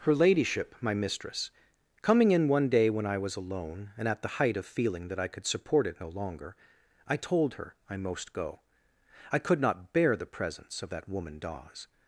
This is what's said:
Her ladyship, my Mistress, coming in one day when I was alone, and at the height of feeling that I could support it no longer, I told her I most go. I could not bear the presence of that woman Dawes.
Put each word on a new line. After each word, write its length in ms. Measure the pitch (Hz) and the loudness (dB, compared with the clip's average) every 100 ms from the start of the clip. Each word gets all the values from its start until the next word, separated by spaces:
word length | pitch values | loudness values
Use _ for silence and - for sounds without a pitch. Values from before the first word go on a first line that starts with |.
Her 100 | - | 2
ladyship, 580 | 147 175 185 123 - - - | 6 6 6 2 -2 -6 -4
my 140 | 117 | -2
Mistress, 560 | 104 98 - - - - _ _ _ _ _ | 0 -2 -4 -8 -8 -8 _ _ _ _ _
coming 300 | - 233 220 | 4 6 6
in 160 | 180 151 | 6 4
one 220 | 143 139 | 4 4
day 200 | 117 110 | 6 4
when 160 | 107 | 2
I 140 | 104 101 | -2 -2
was 160 | 98 | -4
alone, 560 | 98 92 95 82 87 101 | -6 -6 -6 -6 -10 -12
and 120 | 107 113 | -6 -4
at 160 | 107 | -2
the 160 | 110 - | -4 0
height 180 | 135 104 | 0 0
of 80 | |
feeling 440 | - - 117 87 87 | -6 -2 -2 -2 -6
that 100 | 92 | -6
I 80 | 92 | -6
could 180 | - | -6
support 400 | - - - 151 | -6 -6 2 2
it 160 | 101 80 | 2 -6
no 80 | 82 | -10
longer, 460 | 90 98 80 80 - _ _ _ _ - | -6 -6 -8 -12 -16 _ _ _ _ -6
I 100 | 143 | -6
told 360 | - 180 147 | 0 0 0
her 220 | - - _ _ | -4 -14 _ _
I 100 | 98 | -6
most 360 | 95 90 - | -6 -6 -8
go. 280 | - 80 73 _ _ _ _ _ - - | -8 -8 -10 _ _ _ _ _ -20 -4
I 60 | 147 | -4
could 200 | - 165 | 0 2
not 320 | 131 90 92 | 2 0 -2
bear 240 | 165 160 | 2 2
the 100 | 113 | 2
presence 560 | - - 90 - - - | -4 -4 -6 -6 -14 -12
of 80 | 87 | -8
that 180 | 85 - | -8 -6
woman 280 | 95 82 76 | -6 -6 -8
Dawes. 520 | 82 73 - - - _ | -8 -10 -14 -20 -20 _